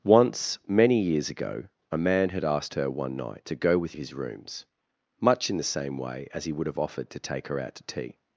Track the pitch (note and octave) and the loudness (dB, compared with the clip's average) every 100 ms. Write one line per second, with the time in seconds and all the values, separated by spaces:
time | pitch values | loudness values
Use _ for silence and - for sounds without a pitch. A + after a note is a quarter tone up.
0 | G2+ A2+ B2 A2 - - - G2+ A#2+ A#2+ | 10 8 8 0 -8 -8 0 4 6 6
1 | F2+ D#2 C#2+ - G#1 G#1+ E2+ _ _ D#2 | 4 0 -2 -6 -6 -6 -10 _ _ -2
2 | F2 F#2 F#2+ F#2 D2+ D2 - D#2 C#2 C2+ | 2 2 2 0 0 -2 -2 -4 -4 -4
3 | C2 C2 A#1+ G#1 - D2+ E2+ F2 E2+ D2+ | -6 -6 -8 -10 -10 0 2 2 0 -8
4 | C2 C2+ B1+ G#1 - - - _ _ _ | -10 -8 -8 -8 -14 -16 -18 _ _ _
5 | _ _ A2+ B2+ - F#2 D2 D#2 C#2 C2+ | _ _ 2 2 0 -2 -2 -4 -4 -6
6 | B1+ B1+ C#2 D2+ E2 D2+ D2+ D2 D2 - | -6 -8 -8 -8 -6 -4 -4 -2 -4 -4
7 | - C#2+ - C2+ - C#2 C2 - - - | -10 -10 -8 -8 -4 -6 -6 -10 -10 -8
8 | B1 - _ | -10 -14 _